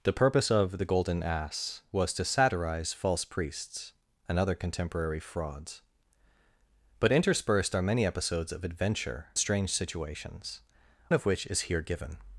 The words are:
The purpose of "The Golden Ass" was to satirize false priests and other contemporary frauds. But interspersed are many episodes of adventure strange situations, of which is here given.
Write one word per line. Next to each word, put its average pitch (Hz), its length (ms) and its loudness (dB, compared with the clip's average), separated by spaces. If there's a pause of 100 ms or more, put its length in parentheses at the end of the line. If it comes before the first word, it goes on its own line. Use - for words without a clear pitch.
The 98 100 2
purpose 135 360 4
of 98 300 4
"The 95 60 0
Golden 90 360 2
Ass" 80 680 -4
was 92 220 2
to 92 120 -2
satirize 85 680 2
false 92 320 0
priests - 720 -6 (340)
and 87 120 2
other 95 160 2
contemporary 82 640 -2
frauds. 78 640 -8 (1160)
But 113 120 6
interspersed 127 640 2
are 92 80 2
many 110 200 2
episodes 85 480 -2
of 87 120 -6
adventure 85 720 -4
strange 101 340 0
situations, 82 920 -6 (520)
of 151 120 2
which 95 220 2
is - 140 -2
here 82 200 0
given. 80 360 -6 (220)